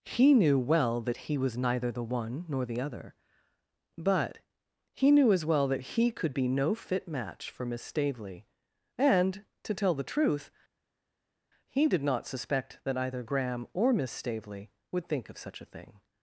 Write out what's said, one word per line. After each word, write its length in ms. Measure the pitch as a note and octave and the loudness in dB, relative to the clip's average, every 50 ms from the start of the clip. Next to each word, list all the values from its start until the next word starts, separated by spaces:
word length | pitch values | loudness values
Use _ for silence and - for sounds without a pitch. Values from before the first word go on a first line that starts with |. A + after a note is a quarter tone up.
| _ | _
He 300 | - - - B3+ D4 C#4+ | -6 2 4 6 8 8
knew 240 | A#3+ F3+ D3 C#3 | 8 6 6 4
well 440 | C3 B2 B2 D#3+ E3 C3 A#2 A#2 A#2+ | 4 4 2 2 4 4 2 0 0
that 240 | A2+ A#2+ A#2+ - - | -2 -2 -4 -4 -4
he 120 | - D3+ | -4 -2
was 200 | C#3 C3 B2+ A2+ | 0 0 -2 -2
neither 340 | A#2+ B2+ B2 B2+ B2 B2 A#2+ | 0 0 0 0 0 -2 -2
the 120 | A2+ B2 A#2+ | -4 -4 -4
one 420 | A2 B2+ B2 A2 A2+ A#2+ D3+ F3 | -2 -2 -4 -2 -4 -6 -8 -6
nor 180 | D#3+ D3 C3 B2+ | -4 -4 -4 -2
the 160 | A#2 A#2 A#2 | -4 -4 -4
other; 320 | C3 D3 A#2+ F2+ - G2 _ _ _ _ _ _ _ _ _ _ _ _ _ _ _ _ _ - | -4 -6 -8 -10 -12 -14 _ _ _ _ _ _ _ _ _ _ _ _ _ _ _ _ _ -4
but 400 | D#3+ F#3+ G3 E3 B2+ - - - _ _ _ _ _ _ _ _ _ _ _ | -2 0 0 0 0 -2 -6 -14 _ _ _ _ _ _ _ _ _ _ _
he 180 | - C4 C#4+ | 2 4 6
knew 200 | D4 D4 C#4 A#3 | 8 8 8 6
as 140 | G3 F3 D#3 | 4 4 2
well 220 | D3+ D#3+ D3 C#3 | 2 2 2 4
that 280 | C3+ C3+ - C3 - - | 2 0 -2 -2 -4 0
he 140 | A3+ A#3 A#3+ | 2 2 2
could 240 | A#3 - - D3 B2+ | 2 0 -2 -2 0
be 140 | C#3 B2+ | 0 0
no 260 | B2+ C3 C#3 C#3 D#3 G#3+ | 2 2 2 2 0 0
fit 340 | - - - F#3 F#3+ - | -2 -4 -4 -4 -4 -4
match 440 | - D#3 C3 A2 F2 - _ - - | -4 -6 -6 -6 -6 -10 _ -14 -14
for 160 | - - B2+ | -8 -8 -6
Miss 160 | A#2+ A#2+ A#2+ | -6 -6 -6
Staveley, 640 | - - - D3+ C#3+ C#3+ C3+ A#2 G#2 G2 F#2 F2 - _ _ _ _ _ _ _ _ _ _ | -8 -6 -4 -2 -2 -2 -4 -6 -10 -10 -12 -12 -16 _ _ _ _ _ _ _ _ _ _
and, 480 | - C4 C#4+ G#3 F3+ F#3 F#3+ F#3+ G3+ - _ _ _ _ | 0 2 4 4 4 2 0 -2 -6 -16 _ _ _ _
to 100 | - G3+ | -8 -4
tell 200 | - G#3 F#3+ E3 | 0 0 0 0
the 120 | C3 B2+ | 0 -4
truth, 460 | - - D4 D#4 A#3 D3 D3 - - _ _ _ _ _ _ _ _ _ _ _ _ _ _ _ _ _ _ _ _ _ _ _ | -4 -2 0 2 2 0 0 -4 -14 _ _ _ _ _ _ _ _ _ _ _ _ _ _ _ _ _ _ _ _ _ _ _
he 220 | _ _ C4+ D4+ D4 | _ _ 0 2 2
did 140 | G#3 D3+ | 2 0
not 240 | C#3 D3 C3 A#2 - | 0 0 -2 -2 -4
suspect 540 | - - B2 - _ C#3+ C3+ - _ - _ _ | -8 -10 -10 -6 _ -4 -4 -4 _ -20 _ _
that 140 | C3+ B2+ B2+ | -4 -4 -2
either 260 | B2+ B2+ B2 B2+ A#2 | -4 -4 -6 -8 -6
Graham 420 | A2 C#3 C3+ C3 B2+ B2 A#2+ A#2+ - | -4 -4 -2 -2 -2 -4 -6 -8 -8
or 220 | _ F3 A3 C4+ B3+ | _ 0 0 2 2
Miss 180 | F3+ C3+ B2 | 0 -2 -4
Staveley 600 | - - - B2+ A2+ A2 G#2 G#2 G2+ G2 G#2 - _ _ _ _ | -6 -8 -6 -6 -6 -6 -6 -8 -10 -10 -12 -14 _ _ _ _
would 160 | - F3+ E3+ _ | -6 -6 -4 _
think 220 | D#3 C3 A2+ - | -6 -6 -6 -10
of 80 | - - | -16 -14
such 240 | - G2 - - | -14 -14 -14 -14
a 40 | - | -18
thing. 340 | _ - E2+ - - G2+ G2+ _ _ _ _ | _ -16 -16 -16 -16 -20 -20 _ _ _ _